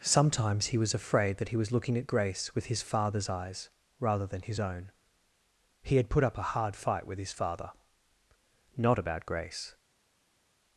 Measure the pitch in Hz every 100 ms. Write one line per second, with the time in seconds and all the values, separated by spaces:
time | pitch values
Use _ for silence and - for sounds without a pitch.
0 | - 147 151 131 107 101 - 113 110 113
1 | - 120 101 95 107 113 107 120 - 120
2 | 127 120 101 92 - 117 - 113 - 110
3 | 104 104 95 92 92 92 - _ _ _
4 | 117 104 98 95 101 107 98 90 92 _
5 | _ _ _ _ _ _ _ _ - 135
6 | 113 151 131 - 95 120 107 98 - 95
7 | - 98 95 - 90 85 - - _ _
8 | _ _ _ _ _ _ _ - 117 113
9 | 85 80 - 85 82 - - - _ _
10 | _ _ _ _ _ _ _